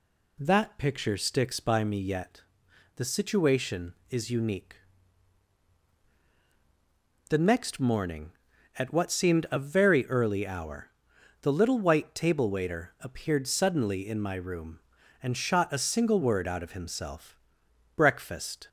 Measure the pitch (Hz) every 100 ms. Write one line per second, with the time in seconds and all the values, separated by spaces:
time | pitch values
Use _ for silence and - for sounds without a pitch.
0 | _ _ _ - 143 196 220 - 143 127
1 | - 98 - - 120 - - 113 107 101
2 | 95 92 90 - _ _ _ _ _ -
3 | 127 - 202 208 151 131 - 92 87 -
4 | _ 127 104 120 113 95 _ - _ _
5 | _ _ _ _ _ _ _ _ _ _
6 | _ _ _ _ _ _ _ _ _ _
7 | _ _ _ 151 175 247 - - 127 110
8 | 92 78 78 _ _ _ _ - 131 156
9 | 170 - 180 165 - 156 139 190 202 156
10 | - 123 113 101 98 90 80 71 - _
11 | _ _ - _ 143 143 226 254 180 156
12 | - - 165 151 113 95 92 85 87 _
13 | 127 - - 147 131 - 190 165 107 95
14 | 98 110 101 95 90 87 80 82 _ _
15 | _ _ 127 123 - 180 170 135 - 233
16 | 233 208 127 101 90 87 85 98 85 -
17 | 71 73 - _ _ _ _ _ _ -
18 | 147 - - 80 - - -